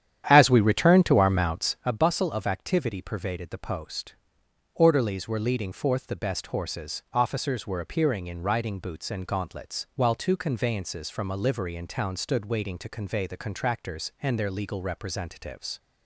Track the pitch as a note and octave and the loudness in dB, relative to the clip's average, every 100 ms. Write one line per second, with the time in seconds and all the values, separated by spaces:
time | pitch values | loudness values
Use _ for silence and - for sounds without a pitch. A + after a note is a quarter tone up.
0 | _ _ - C#3+ C3+ A#2+ G#2+ G#2 - F#3 | _ _ 8 8 10 8 6 6 8 8
1 | F3+ B2 G2 F#2+ E2+ E2 - - B2+ A2+ | 8 6 6 4 2 -2 -6 -4 -6 0
2 | E3 - E3+ G#2+ G#2 F#2+ - F3+ A#2+ G2 | 0 2 -2 -2 -2 -4 -2 -2 -2 -6
3 | - G#2 F#2 F2+ E2+ F#2 - F2+ D2+ - | -8 -6 -4 -6 -8 -10 -6 -6 -6 -12
4 | - _ _ _ _ _ _ - E3 C#3+ | -12 _ _ _ _ _ _ 4 4 6
5 | A2+ F#2+ - A2 A2+ B2+ F#2+ - C#3+ B2+ | 0 -4 -4 -2 -2 -2 -4 -4 -2 -2
6 | - F#2 G2+ F#2 - G#2+ E2+ - D#2 - | -4 -6 -4 -6 -4 -6 -4 -8 -10 -12
7 | _ A#2+ A#2+ C3+ - B2 - F2+ E2+ - | _ 0 0 -2 -4 -6 -4 -6 -4 0
8 | D#3 G#2 F2 E2+ F2+ A2+ A2+ G2 F#2 D#2+ | 0 0 -6 -4 -2 -2 -2 -6 -8 -8
9 | - G2 F2+ F#2+ F2 D2+ - - - - | -8 -8 -4 -4 -4 -10 -10 -12 -10 0
10 | A#2+ A#2 - F#3 D#3+ A#2 A#2+ G#2+ F2+ F2 | 0 0 -2 -2 -2 -2 -2 -2 -6 -8
11 | D#2 - F#2+ G2 A#2 A#2 F2+ E2+ E2+ - | -8 -6 -4 -2 -2 -2 -4 -6 -8 -4
12 | G2+ F#2+ - B2+ G2+ A2+ G#2+ F2 - - | -4 -4 -4 -4 -2 -4 -4 -6 -8 -8
13 | G2+ G#2+ F#2 F2+ - F#2+ B2+ A#2 - D#2+ | -4 -2 -4 -6 -8 -2 -2 -2 -6 -8
14 | - _ C#3+ A#2 G2+ F#2+ G2+ G2 F2+ E2+ | -10 _ -4 -2 -2 -4 -6 -4 -6 -6
15 | F#2+ F#2 E2+ - D2+ - - - _ _ | -8 -6 -8 -10 -12 -10 -12 -12 _ _